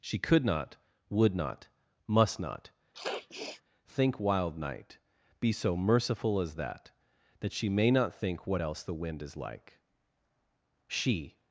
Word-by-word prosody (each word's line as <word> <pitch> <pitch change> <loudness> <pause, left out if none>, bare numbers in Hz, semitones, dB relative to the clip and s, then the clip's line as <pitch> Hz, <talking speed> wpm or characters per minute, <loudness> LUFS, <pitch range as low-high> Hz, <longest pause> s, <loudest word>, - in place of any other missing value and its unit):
She - - -3
could 165 -2 +5
not, 80 - -1 0.3
would 105 -2 +5
not, 75 -8 -4 0.4
must 110 -1 +5
not, - - -7 1.2
think 130 -1 +1
wild 95 -6 +1
night, 70 -3 -8 0.4
be 115 -1 +3
so 105 -5 0
merciful 110 +1 +3
as 80 -4 -3
that! 75 -6 -7 0.5
that - - -3
she 110 - -1
may 105 +4 +5
not 130 -2 +4
think 90 -5 -4
what 95 -3 +1
else 75 -2 -4
the 90 - -5
wind 80 -2 -6
is 75 -2 -11
like. - - -11 1.1
She - - -1
95 Hz, 140 wpm, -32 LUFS, 80-110 Hz, 1.2 s, could